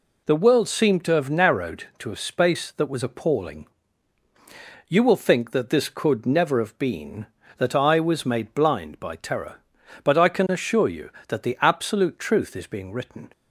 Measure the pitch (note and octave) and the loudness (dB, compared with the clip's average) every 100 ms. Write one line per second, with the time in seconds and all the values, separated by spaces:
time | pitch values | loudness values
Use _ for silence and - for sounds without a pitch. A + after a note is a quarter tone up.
0 | _ _ - D#3 A3 B3 F#3+ - A3 F#3 | _ _ -2 4 6 4 2 2 2 2
1 | - E3 C3+ D#3 F#3 A2+ E2+ - - _ | 2 0 0 2 2 2 -4 -10 -16 _
2 | A2+ G2 - - F3 D#3+ - - D3 C3+ | -12 -10 -8 0 0 0 -8 -6 -4 -4
3 | B2 - E3+ B2+ E2+ D#2 - _ _ _ | -8 -4 -2 -2 -4 -14 -18 _ _ _
4 | _ _ _ _ - - - - _ F3 | _ _ _ _ -20 -20 -20 -20 _ 2
5 | B3 G3 - C3+ A#2 C3+ B2 D3+ - - | 4 2 4 2 4 -4 0 -2 -2 -2
6 | D#3 B2 A#2+ D3+ E3 B2+ G#2+ _ C3+ E2+ | 0 0 2 0 2 0 -2 _ -4 -4
7 | D2 G2+ G#2 _ _ - B2+ C#3+ C#3+ E3 | -10 -14 -14 _ _ -4 0 2 2 2
8 | E3 D#3+ C3 A#2 G#2+ - D#3 A#2 D#2 D2 | 0 -2 -2 -2 -4 0 2 0 -6 -12
9 | F2 E2 - A#2+ D2+ - _ _ _ - | -12 -12 -8 -6 -8 -16 _ _ _ -4
10 | - D3 F3 - F#3 F3+ - A3+ C#3 E2 | 2 4 4 2 -2 -2 0 0 0 -2
11 | - - - A2+ A#2+ - D3+ E3 - G#3 | -14 -18 -10 -6 -6 0 0 0 -4 -2
12 | F3+ - - G#3+ - F#2+ F2 G#2 F#2+ A2+ | -2 -2 -2 -2 -2 -10 -10 -12 -10 -10
13 | - - D2 _ _ | -12 -16 -20 _ _